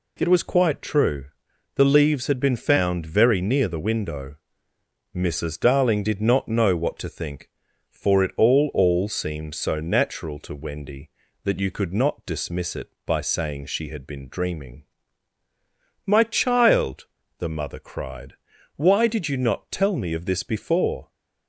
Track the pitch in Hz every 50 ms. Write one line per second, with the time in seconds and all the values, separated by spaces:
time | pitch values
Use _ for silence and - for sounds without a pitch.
0 | _ _ _ - 160 170 180 175 - - - 175 180 170 - - - - - 147
1 | 131 87 73 69 67 - _ _ _ _ _ _ _ _ _ - 139 139 139 147
2 | 147 151 151 131 - - 139 127 135 139 127 110 - - 143 104 92 90 90 87
3 | 78 80 80 101 113 123 110 90 90 101 127 143 117 90 80 80 78 107 113 113
4 | 101 85 76 71 67 69 73 _ _ _ _ _ _ _ _ _ _ _ _ _
5 | _ _ _ 90 90 87 - - 87 82 78 - - 120 135 139 131 120 107 104
6 | 98 107 107 95 107 113 123 131 - - 113 117 113 101 90 82 82 78 - -
7 | - 87 - - 85 73 71 - - _ _ _ _ _ _ _ _ _ _ _
8 | - 101 98 98 95 90 - - 110 120 131 143 147 147 - - 95 90 90 87
9 | 98 107 - - - 80 76 78 78 78 76 - - 90 78 78 80 82 101 117
10 | 135 - - - - 80 73 73 - - 76 69 73 76 73 76 71 67 69 69
11 | 76 _ _ _ _ _ _ _ _ 98 98 82 98 95 - - 101 85 90 104
12 | 127 147 - _ _ - 82 - - - 85 90 87 - - 69 60 _ _ _
13 | _ - 82 78 76 - - - 82 76 71 71 71 - - - 82 73 78 73
14 | 67 - 71 69 67 64 - 90 90 90 87 78 69 62 60 71 - _ _ _
15 | _ _ _ _ _ _ _ _ _ _ _ _ _ _ _ _ _ _ _ _
16 | _ - 202 214 226 - - - - 254 247 247 240 220 135 95 78 67 67 -
17 | - _ _ _ _ _ _ _ 87 80 80 78 76 69 69 71 _ - - 82
18 | 73 65 65 62 67 67 - _ _ _ _ _ _ _ _ - 147 180 196 208
19 | 233 226 226 220 170 - 139 127 127 117 101 - _ _ - - 190 208 196 139
20 | 95 85 80 80 87 95 92 - - - 110 104 - - 165 180 170 104 76 65
21 | - _ _ _ _ _ _ _ _